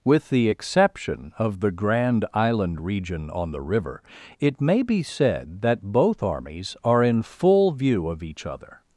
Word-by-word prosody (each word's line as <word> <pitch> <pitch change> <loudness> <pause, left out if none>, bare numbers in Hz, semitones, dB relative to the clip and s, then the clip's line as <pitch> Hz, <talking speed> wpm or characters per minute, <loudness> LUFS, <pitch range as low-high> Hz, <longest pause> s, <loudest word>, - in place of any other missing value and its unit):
With 150 +4 +3
the 120 -5 +3
exception 110 - 0
of 110 -4 -2
the 105 -1 0
Grand 110 +4 +1
Island 105 -7 0
region 90 -3 -6
on 85 -2 -5
the 75 - -8
river, - - -4 0.4
it 145 0 0
may 190 - +3
be 225 -7 0
said 95 - -2
that 120 -1 +1
both 155 - +2
armies 75 +7 -6
are 120 0 +4
in 115 -2 +2
full 190 +5 +4
view 130 - 0
of 85 0 -7
each 80 -2 -12
other. - - -12
110 Hz, 165 wpm, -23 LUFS, 85-135 Hz, 0.4 s, are